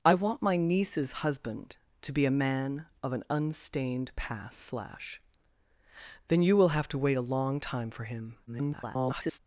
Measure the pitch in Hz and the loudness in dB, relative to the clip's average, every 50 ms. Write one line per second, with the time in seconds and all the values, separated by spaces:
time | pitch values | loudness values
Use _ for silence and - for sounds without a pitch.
0 | _ 160 180 180 196 214 233 - 208 202 180 175 170 170 180 190 196 - - 160 | _ 6 6 6 4 -2 -2 0 2 2 2 4 2 2 2 2 2 0 0 0
1 | 139 131 - - - 151 143 - - 120 107 110 - - - _ _ _ _ _ | -2 -2 -4 -2 0 -2 -2 -2 -6 -8 -8 -8 -12 -14 -20 _ _ _ _ _
2 | - - 135 147 139 135 135 139 139 135 135 135 135 139 139 147 156 - _ _ | -10 -4 0 2 2 2 4 2 2 2 0 0 -2 -2 -4 -6 -8 -14 _ _
3 | - 131 127 113 - _ 147 151 151 156 151 - - - - 143 131 127 127 127 | -6 -4 -4 -4 -2 _ 0 0 0 0 0 -2 -2 -2 -2 -4 -2 -2 -2 -4
4 | 131 123 - - - - 117 107 - 117 - - - - - 117 101 - - - | -4 -6 -6 -8 -6 -6 -8 -8 -8 -8 -6 -4 -4 -4 -4 -6 -8 -10 -12 -14
5 | - - - - _ _ _ _ _ _ _ _ _ _ _ _ _ - - - | -14 -14 -14 -16 _ _ _ _ _ _ _ _ _ _ _ _ _ -20 -20 -20
6 | - - - - _ - 165 175 175 180 202 202 185 170 147 151 147 - - 135 | -18 -18 -20 -20 _ 2 4 6 6 6 8 8 6 6 6 2 -2 -2 -2 0
7 | 139 139 135 127 123 120 131 131 135 135 139 143 - - - 123 117 113 113 - | 2 2 2 2 0 0 0 0 2 0 0 -2 -4 -4 -4 -4 -4 -4 -6 -8
8 | 117 110 120 113 113 113 117 _ _ 117 117 120 143 143 147 - - 113 - 131 | -8 -8 -8 -8 -8 -10 -14 _ _ -10 -6 -4 -2 -4 -4 -4 -8 -6 -4 -2
9 | 131 127 139 - - 160 - - _ | -2 0 -2 -2 -4 -4 -4 -4 _